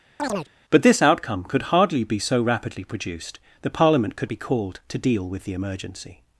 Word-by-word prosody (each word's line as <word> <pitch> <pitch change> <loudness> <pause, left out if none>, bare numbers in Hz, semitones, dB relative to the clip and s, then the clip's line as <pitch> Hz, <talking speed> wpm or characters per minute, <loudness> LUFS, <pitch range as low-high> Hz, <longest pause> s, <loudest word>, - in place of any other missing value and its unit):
But 155 - +6
this 245 -6 +7
outcome 140 - +3
could 135 +8 -1
hardly 170 - +3
be 110 -1 -3
so 120 +5 +1
rapidly 115 -4 -2
produced 90 -4 -9 0.2
that - - -4
Parliament 155 -10 +3
could - - -7
be - - -7
called 105 -8 -4
to - - -6
deal 110 -8 -1
with 95 +1 -9
the 100 - -7
emergency. 95 0 -9
110 Hz, 180 wpm, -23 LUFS, 95-135 Hz, 0.2 s, this